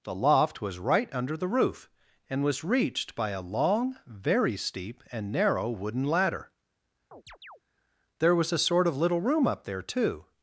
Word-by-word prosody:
The - - -7
loft - - +3
was 95 -3 -5
right 200 - +1
under 130 +5 -3
the 180 - -3
roof 250 +7 0 0.4
and 135 +1 -2
was 145 0 0
reached 250 +9 0
by 110 -3 -3
a 95 -1 -5
long, 210 - 0
very 105 -5 0
steep 115 +8 -6
and 105 -4 -6
narrow 110 - +1
wooden 115 +4 -3
ladder. 170 +4 0 1.7
There 170 +2 +5
was 165 0 +1
a 170 - +1
sort 175 +3 +4
of 165 -5 +1
little 170 +3 +1
room 270 - +2
up - - -3
there 95 -1 -6
too. - - -2
145 Hz, 165 wpm, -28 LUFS, 110-180 Hz, 1.7 s, There